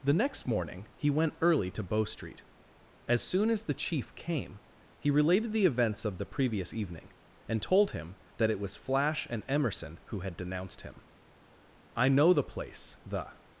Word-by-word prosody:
The 140 +1 +4
next 270 - +1
morning 95 -3 -2
he 145 - +1
went 155 +2 +1
early 160 - +4
to - - -4
Bow 110 +4 +1
Street. - - -9 0.6
As 120 0 +3
soon 210 +5 +3
as 220 -1 +1
the - - -2
chief 150 -7 -3
came 155 - -5 0.4
he 145 - +2
related 180 +10 +4
the 215 -4 +5
events 120 -7 +1
of 100 -4 -2
the - - -4
previous 110 -9 -1
evening, 95 -7 -6 0.4
and 110 -1 -1
told 195 - +4
him 85 +4 -8 0.2
that 110 -1 +3
it 110 - 0
was 100 -1 -3
Flash 145 +4 0
and 115 -3 -4
Emerson 120 - -1
who 105 -5 -6
had 95 -2 -6
denounced 90 +1 -5
him. - - -15 0.9
"I 125 +3 +4
know 145 +6 +7
the 145 -6 0
place," - - -6
the - - -5
125 Hz, 180 wpm, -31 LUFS, 100-155 Hz, 0.9 s, know